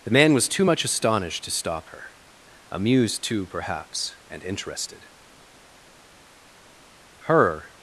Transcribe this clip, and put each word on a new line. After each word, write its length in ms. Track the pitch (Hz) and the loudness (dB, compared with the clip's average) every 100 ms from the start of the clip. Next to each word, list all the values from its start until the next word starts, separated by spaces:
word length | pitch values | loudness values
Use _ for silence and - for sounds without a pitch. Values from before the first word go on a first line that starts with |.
The 80 | - | 4
man 220 | 127 156 | 6 6
was 160 | 135 - | 6 2
too 160 | - | 2
much 220 | 185 160 123 | 2 2 -2
astonished 580 | - 117 110 87 - | 0 2 2 0 -8
to 80 | - | -6
stop 380 | - - 80 - | -6 -4 -8 -10
her, 240 | - - - - - - - - | -18 -20 -20 -20 -20 -20 -20 -10
amused 500 | 82 107 131 110 - | -4 2 2 2 -2
too, 240 | - 110 92 | -4 -4 -4
perhaps, 680 | 85 85 80 78 - - - - | -8 -6 -8 -8 -8 -8 -10 -16
and 160 | 80 87 | -12 -8
interested. 640 | 95 - - - - - - - - - - - - - - - - - - - - - - - - - - | -8 -8 -10 -12 -14 -20 -20 -20 -20 -20 -20 -20 -20 -20 -20 -20 -20 -20 -20 -20 -20 -20 -20 -20 -20 -20 -14
Her 440 | - 160 101 78 - - | 2 4 4 0 -12 -20